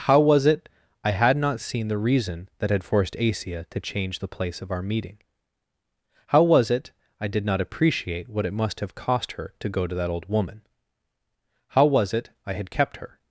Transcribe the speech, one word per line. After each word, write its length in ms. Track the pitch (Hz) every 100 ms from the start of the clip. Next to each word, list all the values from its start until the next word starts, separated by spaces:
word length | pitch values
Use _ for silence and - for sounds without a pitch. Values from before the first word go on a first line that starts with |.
How 140 | - 143
was 280 | 151 147 139
it 200 | 156 - _ _ _
I 80 | 107
had 260 | 98 117 143
not 220 | 143 117
seen 280 | - 120 110
the 100 | 104
reason 500 | 110 131 98 85 95 _
that 140 | 104
had 120 | 101
forced 320 | - 104 92 -
Acia 480 | 113 - - 85 82
to 100 | -
change 380 | - 104 92 90
the 100 | 98
place 320 | - 90 -
of 120 | 95
our 100 | 90
meeting; 380 | 98 110 - - _ _ _ _ _ _ _ _ _ _ _
how 140 | 147
was 300 | 170 156 113
it 200 | 123 - _ _ _
I 80 | 107
did 180 | 104
not 160 | 101 95
appreciate 640 | 95 - 160 - - 85 85
what 200 | 107 95
it 40 |
must 280 | 104 110 -
have 160 | 101
cost 380 | - - 123 -
her 200 | - 80 _
to 100 | 101
go 160 | 98
to 80 | 90
that 160 | 87 87
old 160 | 87
woman; 380 | 90 107 92 107 _ _ _ _ _ _ _ _ _ _ _
how 160 | -
was 300 | 147 135 98
it 160 | 113 - _ -
I 60 |
had 180 | 98 101
kept 260 | - 143 -
her? 220 | - _ _